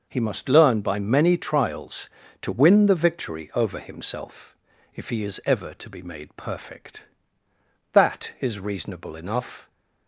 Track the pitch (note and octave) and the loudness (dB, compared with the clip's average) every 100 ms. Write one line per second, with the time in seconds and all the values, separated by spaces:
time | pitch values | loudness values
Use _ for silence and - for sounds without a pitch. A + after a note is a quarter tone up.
0 | _ C3 A2 F#2 - C#3+ D3 A2 G2 G#2 | _ -4 -2 -4 4 6 6 4 -2 -2
1 | G2+ C3+ E3 F3 - D3+ G#2 D#2 D2 - | 2 4 4 2 0 0 0 -4 -10 -14
2 | - _ - _ - G2+ D3+ G#3 G3+ F3+ | -16 _ -20 _ -6 4 6 8 6 4
3 | E3 E3 - D#2+ D#2 A#2+ A2+ E2 - D2 | 2 0 -8 -8 -4 -2 -2 -4 -10 -12
4 | - E2+ - - - _ _ _ _ - | -10 -10 -10 -16 -20 _ _ _ _ -12
5 | - A2+ G2+ - - A#2 E2 D#2 - - | -6 -4 -4 -4 -2 -2 -2 -12 -14 -12
6 | F2 D#2 D2+ - - F2+ - - - - | -12 -12 -14 -12 -8 -8 -10 -18 -18 -20
7 | - _ _ _ _ _ _ _ _ G3+ | -20 _ _ _ _ _ _ _ _ 4
8 | D#3+ - - - B2+ G2+ G2 G2 - F2 | 4 0 -14 -6 -6 -4 -6 -6 -8 -10
9 | F2 D#2+ F2 A#2 - - - _ _ _ | -10 -10 -4 -4 -4 -16 -20 _ _ _